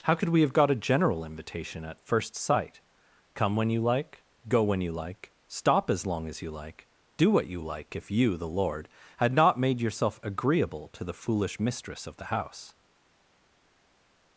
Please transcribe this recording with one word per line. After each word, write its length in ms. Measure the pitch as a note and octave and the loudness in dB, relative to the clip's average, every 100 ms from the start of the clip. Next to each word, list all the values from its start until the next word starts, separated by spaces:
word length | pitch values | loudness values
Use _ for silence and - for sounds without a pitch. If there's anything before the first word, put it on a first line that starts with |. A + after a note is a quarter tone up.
How 120 | - | 2
could 140 | E3 E3+ | 0 4
we 120 | E3 | 4
have 120 | D3 | 4
got 180 | D#3 C#3+ | 4 4
a 40 | |
general 480 | C3+ - C3+ F3 E2 | 2 2 2 2 0
invitation 640 | D#2+ D#2 - F2 D#2+ - | -4 -10 -10 -10 -8 -10
at 200 | D#2+ D#2+ | -10 -12
first 300 | - A#2 - | 0 0 0
sight 460 | - - C3+ - - _ _ _ _ _ | -8 0 0 0 -14 _ _ _ _ _
come 220 | - G#2 G#2+ | -2 0 2
when 120 | A2 | 2
you 120 | A2+ | 2
like, 420 | A#2 B2+ D#3+ - _ _ A2 | 2 0 -4 -18 _ _ 0
go 160 | A#2+ | 2
when 160 | G#2 F#2+ | 4 2
you 140 | F2+ | 0
like, 400 | E2 E2 G2 - _ _ | -4 -8 -12 -18 _ _
stop 400 | - - E3 - | -2 2 2 2
as 160 | F#2+ | -2
long 220 | F#2+ E2 D#2+ | -2 -4 -6
as 140 | D2+ | -8
you 100 | E2 | -10
like, 360 | D#2 D2+ - _ _ _ - | -10 -12 -16 _ _ _ 2
do 120 | F3+ | 4
what 180 | F#3 - | 4 0
you 140 | F2+ | -6
like 360 | D#2 D#2 - - | -6 -8 -8 -12
if 120 | - | -2
you, 280 | G#2 B2 E2+ | 2 2 2
the 100 | E2 | -2
lord, 400 | F2 F2+ D2+ - - - - | 0 0 -2 -10 -20 -20 0
had 160 | B2 | 2
not 260 | B2+ E3 B2 | 4 4 4
made 220 | C3 B2 | 0 2
yourself 380 | A2+ - A2 - | -2 0 -2 -2
agreeable 680 | A2+ G2+ B2 E3 F2+ D#2 D2+ | -8 -2 0 2 0 -4 -12
to 140 | - | -10
the 120 | F2 | -10
foolish 440 | - - A2 F#2+ - | -6 -2 0 0 0
mistress 460 | A2+ B2 - - | -2 -2 -10 -12
of 120 | - - | -12 -12
the 80 | |
house? 500 | - A2 - - - _ _ _ _ _ _ _ _ _ _ _ _ _ _ _ _ | -6 -6 -6 -14 -18 _ _ _ _ _ _ _ _ _ _ _ _ _ _ _ _